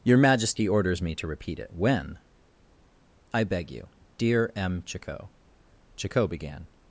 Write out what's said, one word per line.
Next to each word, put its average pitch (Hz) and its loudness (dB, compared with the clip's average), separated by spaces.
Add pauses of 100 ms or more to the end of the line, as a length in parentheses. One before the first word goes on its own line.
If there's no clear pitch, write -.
"Your 123 8
majesty 123 4
orders 92 2
me 82 -4
to 85 -8
repeat 78 -8
it, - -14
when?" 107 0 (1120)
"I 113 2
beg 90 -4
you, 60 -14 (280)
dear 117 2
M. 92 -2
Chicot." - -12 (680)
Chicot 104 0
began. 76 -10 (240)